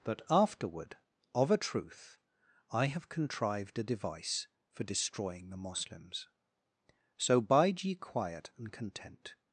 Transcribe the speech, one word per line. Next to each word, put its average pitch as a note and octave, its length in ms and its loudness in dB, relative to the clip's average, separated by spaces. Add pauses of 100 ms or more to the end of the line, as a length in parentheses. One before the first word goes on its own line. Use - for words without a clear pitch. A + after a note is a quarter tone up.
But A2 260 -4
afterward, A2+ 680 2 (380)
of C3+ 160 6
a G#3+ 60 8
truth - 640 -6 (520)
I B2 160 2
have D3 220 -6
contrived G#2 720 -2
a A2+ 40 0
device G2 640 -4 (240)
for - 120 -8
destroying F#2 680 -4
the F#2 80 -10
Moslems; F2+ 720 -8 (880)
so B2+ 240 6
bide E3 420 4
ye F#3 120 -2
quiet F2 640 -6
and A2+ 140 -10
content. - 640 -12 (180)